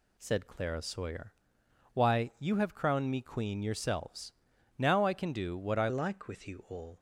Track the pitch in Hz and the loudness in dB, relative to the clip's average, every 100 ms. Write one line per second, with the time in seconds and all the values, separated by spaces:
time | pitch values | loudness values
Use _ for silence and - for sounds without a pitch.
0 | _ _ - 104 - - 87 82 - - | _ _ 0 0 0 -4 -2 -2 -4 -6
1 | 85 82 - _ _ _ _ _ _ - | -6 -6 -10 _ _ _ _ _ _ 4
2 | 120 117 117 _ 147 208 202 - 156 139 | 6 6 0 _ 0 2 0 0 2 2
3 | 135 131 - - 107 101 104 110 - 90 | 2 -2 -2 -2 -2 0 -2 -2 0 -2
4 | - - - _ _ _ _ - 135 190 | -4 -12 -14 _ _ _ _ 0 2 4
5 | 202 185 180 117 90 90 98 107 113 127 | 2 0 -4 -2 -2 -2 0 2 2 2
6 | 170 196 - 92 - 90 - 90 82 85 | -2 -4 -10 -12 -10 -12 -10 -10 -10 -12